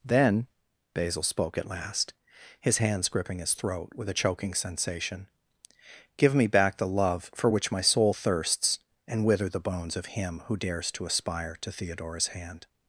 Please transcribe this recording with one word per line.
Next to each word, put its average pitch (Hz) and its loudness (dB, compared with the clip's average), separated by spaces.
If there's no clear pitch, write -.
"Then," 120 4
Basil 85 -2
spoke - -2
at - -4
last, 95 -6
his - 2
hands 104 2
gripping 92 -2
his 82 -2
throat 92 -4
with 107 -6
a 95 -4
choking 92 0
sensation, 92 -4
"give 139 6
me 131 6
back 98 4
the 98 0
love 92 0
for - 2
which 107 2
my 95 -2
soul 107 4
thirsts - 0
and 110 0
wither 101 4
the 90 -4
bones 87 -4
of 92 -6
him 87 -6
who 110 -2
dares 87 -4
to - -8
aspire 82 -4
to - -12
Theodora's 82 -6
hand." 85 -12